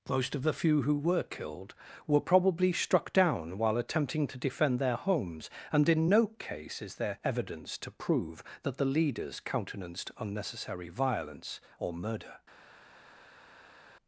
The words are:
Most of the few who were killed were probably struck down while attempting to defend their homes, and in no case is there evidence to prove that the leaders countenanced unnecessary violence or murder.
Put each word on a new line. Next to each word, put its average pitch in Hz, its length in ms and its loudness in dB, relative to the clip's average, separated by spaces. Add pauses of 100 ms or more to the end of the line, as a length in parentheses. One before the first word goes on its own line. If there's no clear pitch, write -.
Most 131 240 0
of 139 80 -4
the 147 120 2
few 151 280 4
who 143 140 2
were 160 280 0
killed 82 520 -8 (320)
were 147 140 6
probably 180 520 4
struck - 400 2
down 101 460 4
while 110 180 4
attempting 147 500 0
to - 100 -10
defend 131 420 2
their 127 160 2
homes, 98 540 -2 (220)
and 151 160 6
in 160 240 4
no 214 200 4
case - 520 -10
is 101 140 -10
there 104 300 -4
evidence 98 540 -4
to - 120 -10
prove 87 540 -2 (180)
that 135 140 -4
the 143 80 0
leaders 135 560 0
countenanced 92 760 -6
unnecessary 101 720 -6
violence 87 720 -4 (200)
or 90 140 -4
murder. 101 480 -6 (1700)